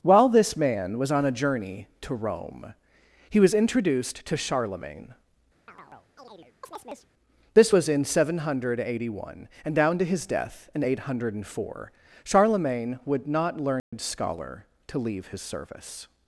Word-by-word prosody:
While 200 +9 +9
this 225 -4 +5
man 115 - -1
was 135 +3 -2
on 140 -1 +2
a 135 - +2
journey 115 -7 -3 0.2
to - - -6
Rome, - - -8 0.6
he 215 - +3
was 190 -2 +7
introduced 215 - +1
to - - -2
Charlemagne. - - -5 2.4
This 220 0 +9
was 180 -5 +5
in 145 -2 +2
seven 165 +3 +1
hundred 125 -5 -3
eighty 115 -4 -5
one, - - -15 0.2
and 155 +1 -5
down 160 +3 +3
to 190 - +2
his 185 0 -2
death, - - -6
in 150 - -2
eight 130 0 -1
hundred 120 -6 -5
four, 100 - -10 0.3
Charlemagne 135 - +2
would 140 -1 -3
not 160 +2 -1
learned 130 -5 -4
scholar - - -6 0.2
to - - -5
leave 105 -5 -6
his 100 -1 -12
service. - - -11
140 Hz, 145 wpm, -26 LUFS, 120-175 Hz, 2.4 s, While